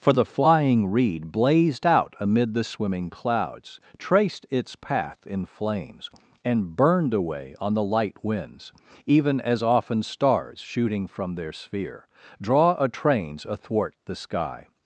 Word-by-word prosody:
For 140 - +6
the 125 -3 +4
flying 140 -7 +4
reed 95 -8 0
blazed 145 - +3
out 170 -1 +4
amid 110 +3 +1
the 115 - +1
swimming 95 -6 -4
clouds, 115 +3 -4 0.2
traced 195 -1 +1
its 130 -3 -3
path - - -4
in 95 -2 -5
flames, 105 -1 -6 0.3
and 110 -9 -1
burned 155 - +4
away 80 -9 -3
on 100 +2 -1
the 110 - +1
light 105 0 -1
winds; 105 -1 -6 0.3
even 145 -2 +4
as 120 -1 -1
often 115 -1 +2
stars - - 0
shooting 105 -5 -2
from 90 0 -7
their 80 -3 -8
sphere 100 -2 -9 0.3
draw 150 - +5
a 135 -1 +2
trains 110 - -1
athwart - - -3
the - - -8
sky. - - -6
115 Hz, 145 wpm, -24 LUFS, 100-135 Hz, 0.3 s, For